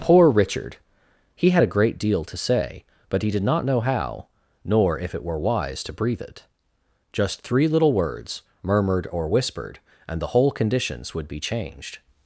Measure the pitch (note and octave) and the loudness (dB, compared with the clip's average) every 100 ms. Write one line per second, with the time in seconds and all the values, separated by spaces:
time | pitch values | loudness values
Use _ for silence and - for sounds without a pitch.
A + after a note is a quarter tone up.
0 | - F3+ E3 G#2+ F#2+ - - - _ _ | 6 8 8 6 2 -2 -8 -16 _ _
1 | _ _ _ _ F3+ F3+ G#2+ G2 A2+ - | _ _ _ _ 4 4 2 2 0 0
2 | G#2 F#2+ D#2 F#2 - B2 B1+ - _ _ | -2 -2 -4 -8 -2 0 -2 -8 _ _
3 | _ F#2+ G#2+ G2+ G2+ D#3+ C3 B2+ A#2+ B2+ | _ -2 0 0 0 0 0 0 0 -2
4 | B1+ A1+ - _ _ _ F#2+ A2 F#2 D#2 | -4 -8 -16 _ _ _ 0 2 4 0
5 | E2+ B1+ D2+ D#2+ F2 A2+ C#2+ C#2 - E2+ | -4 -6 -6 -4 -2 -2 -4 -8 -10 -4
6 | A#2 A#2 - - _ _ _ _ _ _ | -4 -4 -8 -16 _ _ _ _ _ _
7 | _ - G2+ - - B2+ D#3 D#3 D#3 A2 | _ -2 -2 -4 -2 0 2 4 4 2
8 | D#2+ A#1 A1+ - _ _ F2+ G#2 G2 F#2 | 0 -4 -12 -14 _ _ 0 2 4 0
9 | - F2 D#2 A#2 B2 - A1 - _ _ | -2 -4 0 0 0 -8 -12 -14 _ _
10 | - E2 F2 B2 C3+ - A2 B2 - B1 | -8 -6 0 2 2 2 0 0 -2 -8
11 | - D#2+ D2 D2+ - A#2 F2 - - - | -8 -10 -8 -8 -6 -6 -6 -12 -16 -18
12 | _ _ | _ _